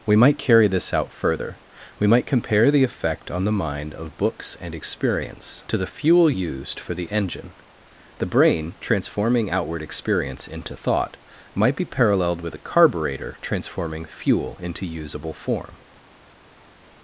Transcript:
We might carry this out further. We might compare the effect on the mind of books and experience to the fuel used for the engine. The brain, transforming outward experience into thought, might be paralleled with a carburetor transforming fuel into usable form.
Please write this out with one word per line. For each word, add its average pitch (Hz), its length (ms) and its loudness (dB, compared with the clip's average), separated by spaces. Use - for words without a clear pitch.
We 104 100 4
might 123 220 6
carry 113 300 6
this 92 260 0
out 76 180 0
further. 78 480 -2
We 104 80 2
might 117 180 4
compare 113 460 2
the 147 120 4
effect - 460 -4
on 92 160 -2
the 107 60 2
mind 76 420 -2
of 80 240 -10
books - 420 -2
and 85 140 -8
experience - 920 -4
to 110 100 0
the 92 100 -2
fuel 165 440 4
used 82 500 -4
for - 140 -8
the 85 160 -6
engine. 101 440 -4
The 98 80 0
brain, 98 520 2
transforming 110 720 0
outward 82 320 -2
experience 78 640 -2
into 78 300 -8
thought, - 440 -2
might 117 240 2
be 185 80 -2
paralleled 92 560 2
with 82 140 -6
a - 100 -16
carburetor 78 760 2
transforming 82 640 -4
fuel 80 560 0
into 87 240 -4
usable 80 480 -6
form. - 460 -6